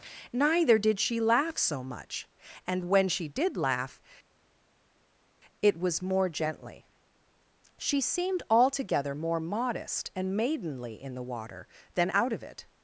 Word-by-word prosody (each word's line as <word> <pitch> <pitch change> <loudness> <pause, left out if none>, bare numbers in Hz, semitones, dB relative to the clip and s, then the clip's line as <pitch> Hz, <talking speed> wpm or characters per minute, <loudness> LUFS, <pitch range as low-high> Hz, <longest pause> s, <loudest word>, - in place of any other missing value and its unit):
Neither 295 -1 +5
did 215 -1 +2
she 230 +2 +1
laugh 245 +9 +3
so 140 -5 +1
much; 125 -3 -8 0.4
and 185 -1 -3
when 195 0 +5
she 180 -3 -1
did 315 - -1
laugh, - - -1 1.6
it 205 -4 +5
was 180 -1 0
more 190 0 +1
gently. 155 -2 -6 0.9
She 285 -2 +1
seemed 360 +7 0
altogether 225 - +3
more 165 +3 -2
modest 225 +9 -3
and 190 +1 -3
maidenly 160 - -3
in 135 -2 -9
the 125 - -7
water 120 -3 -9 0.3
than - - +2
out - - +3
of - - -4
it. - - -13
190 Hz, 135 wpm, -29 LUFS, 155-245 Hz, 1.6 s, Neither